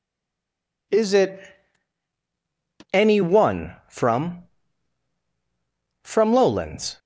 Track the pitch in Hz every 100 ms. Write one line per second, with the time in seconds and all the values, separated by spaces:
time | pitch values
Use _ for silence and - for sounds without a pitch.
0 | _ _ _ _ _ _ _ _ _ 202
1 | 208 196 190 - - _ _ _ _ _
2 | _ _ _ _ _ _ _ _ - 190
3 | 214 208 170 208 160 92 80 - _ -
4 | 123 117 170 175 - _ _ _ _ _
5 | _ _ _ _ _ _ _ _ _ _
6 | - - 220 247 208 98 78 73 - -